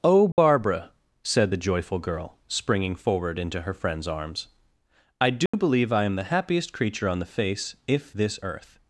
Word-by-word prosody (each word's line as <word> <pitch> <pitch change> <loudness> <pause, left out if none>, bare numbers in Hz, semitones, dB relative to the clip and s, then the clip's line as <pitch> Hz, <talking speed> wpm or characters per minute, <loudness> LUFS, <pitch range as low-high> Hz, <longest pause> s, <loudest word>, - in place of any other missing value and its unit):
"Oh, 195 +5 +8
Barbara!" 150 - +4 0.3
said 105 -3 +3
the 95 - -1
joyful 90 0 -1
girl, 85 - -6
springing 95 -2 0
forward 90 -1 -1
into 90 0 -4
her 95 - -4
friend's 80 -4 -4
arms; 80 -1 -5 0.7
"I 130 - +5
do 180 - 0
believe 125 - +3
I 105 -2 +3
am 100 -1 0
the 95 +10 -5
happiest 175 -1 +1
creature 110 -4 -1
on 90 0 -1
the 90 - -8
face 100 -3 -2
if 140 0 -1
this 105 0 -1
earth!" - - -9
105 Hz, 175 wpm, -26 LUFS, 90-140 Hz, 0.7 s, Oh